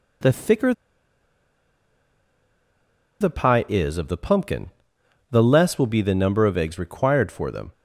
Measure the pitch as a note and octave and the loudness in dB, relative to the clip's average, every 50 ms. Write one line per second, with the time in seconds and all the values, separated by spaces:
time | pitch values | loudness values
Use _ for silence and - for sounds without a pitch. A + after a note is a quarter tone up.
0 | _ _ _ _ - C3 B2+ - - - - - - B3+ A#3+ _ _ _ _ _ | _ _ _ _ 0 0 0 0 0 0 0 2 2 -2 -2 _ _ _ _ _
1 | _ _ _ _ _ _ _ _ _ _ _ _ _ _ _ _ _ _ _ _ | _ _ _ _ _ _ _ _ _ _ _ _ _ _ _ _ _ _ _ _
2 | _ _ _ _ _ _ _ _ _ _ _ _ _ _ _ _ _ _ _ _ | _ _ _ _ _ _ _ _ _ _ _ _ _ _ _ _ _ _ _ _
3 | _ _ _ _ - F3 - - - B2+ B2 A#2+ - - G#2 G2 D#2+ C#2+ D2+ F2 | _ _ _ _ -4 -4 -2 0 2 2 2 2 0 0 -2 0 0 0 -4 -6
4 | D#2+ C2+ F2+ - - - G2+ G2+ - - D2+ A1+ G1+ - _ _ _ _ _ _ | -6 -6 -8 -8 -2 0 0 0 0 -4 -8 -8 -8 -14 _ _ _ _ _ _
5 | _ _ _ _ _ _ A#2+ A#2 A2+ A#2+ C#3 D#3 F3 F3 - - C#3 A2 A2 A2 | _ _ _ _ _ _ 2 4 4 6 6 4 4 2 0 -2 -2 0 0 0
6 | G2 G2+ F#2+ F#2+ F#2+ G2 G2+ A2 A2 G#2 F2 F2+ D#2+ D#2+ E2 - F2 - - - | 0 0 0 2 2 0 2 2 2 2 2 0 -4 -4 -6 -10 -10 -10 -6 -4
7 | - C3 C#3+ C#3 G#2+ F2 - - E2 C2 G#1 G#1 G#1+ - _ _ | -2 0 0 0 -2 -2 -4 -8 -8 -8 -6 -10 -12 -14 _ _